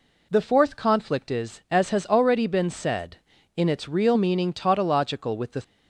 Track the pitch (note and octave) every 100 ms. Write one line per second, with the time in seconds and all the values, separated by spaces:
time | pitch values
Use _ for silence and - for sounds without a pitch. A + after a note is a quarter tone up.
0 | _ _ _ G#3+ - C4 C#4+ - A3+ G#3+
1 | - C3+ - B2 A2+ - _ F3+ F#3+ G#3
2 | - A3 B3+ A#3+ A3 F#3 F3+ - D#3+ G#2+
3 | F2 - _ _ _ - E3+ D3 - E3
4 | A3+ A#3+ F#3 F3+ F3+ - F#3 G3 F3+ C#3+
5 | C#3+ C#3 A#2+ A2 B2 C3 - _